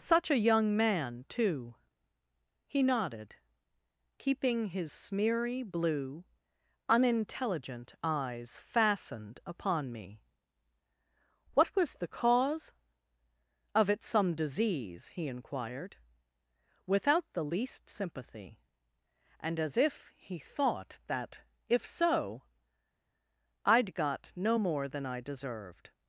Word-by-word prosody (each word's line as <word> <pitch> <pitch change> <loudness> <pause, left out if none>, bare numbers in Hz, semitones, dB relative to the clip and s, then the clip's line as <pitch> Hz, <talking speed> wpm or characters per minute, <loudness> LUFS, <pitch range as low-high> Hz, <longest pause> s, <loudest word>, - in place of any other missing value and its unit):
"Such 330 -1 +5
a 285 - +6
young 220 -2 +5
man, 160 - +1
too!" 150 - -1 0.9
he 280 - 0
nodded, 195 - 0 0.8
keeping 245 -7 0
his 175 -5 -4
smeary 230 - 0
blue, 165 - -2 0.6
unintelligent 220 - +1
eyes 125 -7 -2
fastened 195 - 0
upon 170 -7 -2
me. 105 -1 -12 1.3
"What - - +5
was 355 -7 +2
the 175 - -5
cause 255 - +2 1.0
of 215 -2 +6
it 205 - +2
some 195 -7 +2
disease?" 150 - -2
he 155 - -2
inquired, 125 - -7 0.9
without 290 - +3
the 170 - -1
least 185 - -4
sympathy 125 - -8 0.8
and 160 +1 -3
as 155 +3 -1
if 280 +4 +1
he 180 -3 -9
thought 270 - -2
that, - - -5 0.2
if 240 +1 +3
so, 330 - +1 1.2
I'd 220 -1 +6
got 150 -5 -2
no 225 +5 +2
more 150 -9 0
than 140 -1 -5
I 125 -1 -5
deserved. 120 -9 -8
180 Hz, 105 wpm, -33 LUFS, -, 1.3 s, a